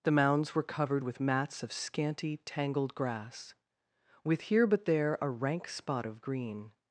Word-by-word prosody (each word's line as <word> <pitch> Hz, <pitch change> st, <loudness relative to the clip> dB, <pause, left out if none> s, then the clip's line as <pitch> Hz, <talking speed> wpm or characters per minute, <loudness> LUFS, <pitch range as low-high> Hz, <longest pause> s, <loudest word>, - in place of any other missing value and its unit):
The 160 Hz, -, +4 dB
mounds 145 Hz, +1 st, +5 dB
were 155 Hz, -, +4 dB
covered 140 Hz, -3 st, -1 dB
with 125 Hz, 0 st, -5 dB
mats 135 Hz, 0 st, 0 dB
of 120 Hz, -3 st, -7 dB
scanty, 150 Hz, +4 st, -2 dB
tangled 140 Hz, -2 st, -2 dB
grass, 120 Hz, -3 st, -5 dB, 0.7 s
with 160 Hz, 0 st, +2 dB
here 225 Hz, +2 st, +6 dB
but 210 Hz, -2 st, +3 dB
there 155 Hz, -3 st, +3 dB
a -, -, 0 dB
rank 135 Hz, +6 st, -2 dB
spot 130 Hz, -6 st, -4 dB
of 110 Hz, 0 st, -10 dB
green. 110 Hz, -6 st, -6 dB
140 Hz, 165 wpm, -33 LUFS, 125-155 Hz, 0.7 s, here